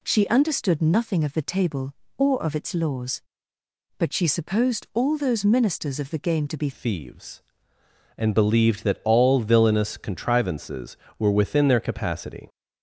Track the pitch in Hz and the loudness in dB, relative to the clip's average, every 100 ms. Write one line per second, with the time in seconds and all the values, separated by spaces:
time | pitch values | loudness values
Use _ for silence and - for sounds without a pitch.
0 | - - 202 240 302 294 - 156 160 196 | -2 0 2 2 2 0 -2 2 2 2
1 | 233 175 147 156 - 185 180 139 135 - | 0 -2 0 -2 -4 -2 -2 -2 -6 -10
2 | - - 277 269 160 147 - 170 165 131 | -20 -2 0 0 -2 -4 -4 -4 -2 -4
3 | 127 - _ _ _ _ _ _ _ _ | -8 -10 _ _ _ _ _ _ _ _
4 | 160 - 175 - - 202 254 233 - - | -4 0 -2 -2 -2 0 0 -2 -6 -2
5 | 269 302 277 226 202 247 220 - 147 135 | 0 0 0 0 2 2 2 -2 -6 -6
6 | 139 156 175 160 147 147 143 - 123 92 | -6 -4 -2 -2 -2 -4 -4 -2 -4 -4
7 | 64 - - - _ _ _ _ _ _ | -6 -16 -20 -20 _ _ _ _ _ _
8 | _ - 110 107 104 117 113 104 104 - | _ -2 0 4 4 4 4 2 -2 -2
9 | 110 113 127 135 107 117 113 107 104 - | 2 4 4 2 4 4 6 2 -2 -6
10 | - 90 - 120 101 78 - 67 58 - | -8 -6 -2 0 0 -6 -8 -10 -10 -16
11 | - _ 107 101 101 147 143 120 - 104 | -20 _ 0 2 2 2 2 2 0 -4
12 | 95 80 - - - _ _ _ | -6 -6 -8 -14 -16 _ _ _